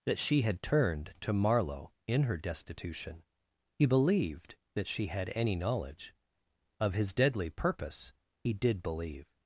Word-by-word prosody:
That - - 0
she 150 -1 +5
had 105 -7 -1
turned 95 - +1
to 110 - -1
Marlowe 100 - +2 0.2
in 125 +6 +3
her 115 -9 0
destitution 80 +1 -6 0.5
he 150 - +6
believed; 130 - +2 0.2
that - - -2
she - - -1
had 95 -1 -4
any 115 -3 +1
knowledge 90 - -4 0.7
of 105 -3 +1
his 100 -1 +1
deadly 115 -8 +3
purpose - - -2 0.3
he 120 - 0
did 105 -3 0
believe. 80 -3 -6
100 Hz, 145 wpm, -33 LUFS, 85-120 Hz, 0.7 s, he